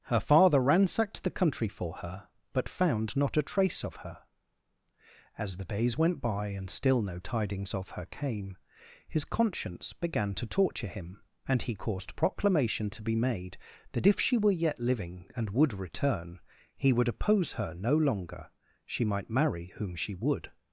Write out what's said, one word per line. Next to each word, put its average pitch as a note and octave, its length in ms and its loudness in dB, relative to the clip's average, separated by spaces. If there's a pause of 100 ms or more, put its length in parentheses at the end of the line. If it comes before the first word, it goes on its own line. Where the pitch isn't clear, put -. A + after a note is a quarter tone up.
Her A#2 160 2
father D3+ 400 6
ransacked F3+ 640 2
the F3 80 0
country C#3+ 360 0
for F#2 300 -6
her, F2+ 300 -10 (260)
but B2+ 160 -2
found A2 460 0
not C#3 220 0
a D3+ 60 2
trace - 400 0
of - 140 -6
her. - 260 -12 (1120)
As F#2+ 200 -2
the F#2 80 -6
days A2+ 320 0
went D#3+ 220 2
by, G#2 280 -2
and G2 220 -6
still C3 320 2
no F#2 180 -4
tidings G2 540 -2
of F#2+ 180 -4
her F2+ 140 -8
came, G#2 520 -6 (500)
his - 180 -2
conscience - 680 -2
began A2+ 420 -2
to A#2 120 -2
torture - 400 0
him, F#2 360 -10 (240)
and C3 140 2
he A2+ 140 -2
caused - 420 -4
proclamation D#3 760 2
to - 120 -4
be A2+ 120 0
made A2 420 -2 (360)
that A#2 140 2
if G#3 120 6
she - 180 2
were G#3 140 4
yet E3 280 -2
living G2 560 -2
and A2 160 0
would B2 220 4
return, F#2 640 -2 (360)
he C3+ 180 4
would A#2+ 160 4
oppose G3+ 440 2
her E2+ 220 -4
no G#2+ 200 0
longer, G2+ 560 -2 (340)
she - 200 -2
might G2+ 240 -2
marry G#2+ 480 -2
whom F#2 180 -4
she F#2+ 200 -6
would. G2+ 360 -4 (220)